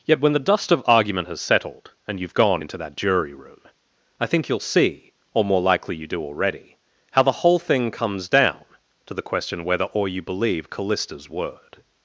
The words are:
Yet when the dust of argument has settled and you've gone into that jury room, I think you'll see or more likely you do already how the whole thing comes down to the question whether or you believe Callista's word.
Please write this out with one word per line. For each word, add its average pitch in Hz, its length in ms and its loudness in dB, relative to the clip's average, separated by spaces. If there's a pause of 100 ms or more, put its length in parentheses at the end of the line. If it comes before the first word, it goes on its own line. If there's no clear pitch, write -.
Yet 147 140 4
when 147 140 4
the 147 60 2
dust 190 320 0
of 143 140 2
argument 104 420 4
has 82 140 -8
settled 85 500 -2 (160)
and 98 120 -8
you've 90 160 -8
gone 95 300 2
into 80 160 -12
that 78 200 -10
jury 87 380 0
room, - 260 -20 (580)
I 113 60 0
think 160 240 -2
you'll 120 100 0
see 98 540 -2 (200)
or 110 100 2
more 98 180 2
likely 92 340 2
you 80 120 -10
do 85 140 -6
already 76 560 -6 (340)
how 135 120 4
the 131 80 4
whole 175 280 4
thing 123 320 0
comes 98 360 -4
down 131 380 2 (400)
to - 80 -14
the 92 80 -4
question 87 420 -6
whether 90 220 0
or 101 220 -2
you 92 140 -6
believe 92 480 -4
Callista's 98 600 -6
word. 80 480 -10 (260)